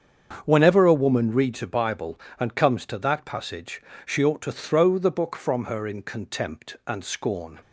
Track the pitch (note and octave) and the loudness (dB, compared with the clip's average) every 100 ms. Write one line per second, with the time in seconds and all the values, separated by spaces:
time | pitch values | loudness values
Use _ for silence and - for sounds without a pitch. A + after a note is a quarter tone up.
0 | _ _ _ - - D3+ D#3+ F#3+ F3+ D#3 | _ _ _ -10 4 8 8 8 6 6
1 | C3+ B2+ A2+ A#2+ C3+ - G2 A#2 A2+ G#2 | 4 2 2 0 0 -4 -6 -2 -2 -4
2 | E2 E2 - - A#2+ - D3 A2+ - G#2+ | -8 -12 -20 -6 -6 2 2 2 -6 -6
3 | C3+ D3 - G#2 - E2+ - - - - | -4 -4 -6 -12 -10 -14 -14 -18 -18 -20
4 | - - C#3+ D3+ C#3+ - - D#3 F3+ F#3 | -8 0 0 0 -8 -10 -2 2 4 2
5 | F3+ F3 E3 - - B2 G#2+ A2 G#2+ G#2 | -2 -2 -6 -4 -4 -2 -4 -6 -6 -8
6 | - A#2 G2 - F#2 D#2 - - - G#2 | -10 -10 -10 -8 -8 -8 -16 -14 -10 -10
7 | - - B2+ F#2 E2 D#2 _ | -10 -6 -6 -6 -10 -18 _